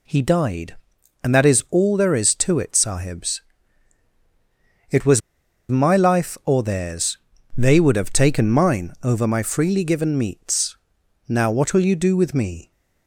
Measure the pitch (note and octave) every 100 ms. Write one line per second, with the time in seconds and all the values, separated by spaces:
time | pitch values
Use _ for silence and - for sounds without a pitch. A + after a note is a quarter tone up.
0 | _ C#3+ B2 F3 C3+ E2+ E2 - _ _
1 | _ _ B2 C3 C#3+ B2+ - F3 G3+ G3+
2 | G3 C3+ G#2 - - D#3+ F2 - A2 F2+
3 | F2+ F2 - - _ _ _ _ _ _
4 | _ _ _ _ _ _ _ _ _ C#3
5 | C3+ C3 _ _ _ _ - C3 D3 G3
6 | F3+ F3+ - - - C3 G#2+ F#2+ F2 E2+
7 | - - _ _ _ - B2+ D#3 D#3 G#2
8 | F#2 - C#3 C#3+ A2 A#2+ F3+ A2 F2 -
9 | B2+ A2+ A2+ A2+ G#2+ - E3 G3 D#3+ D#3+
10 | D#3 C#3+ A2 - - - - - _ _
11 | _ _ - A#2+ A2+ A2+ D3 F#3+ F#3 F3+
12 | F#3 F#3 F3 C#3+ G2+ E2 - _ _ _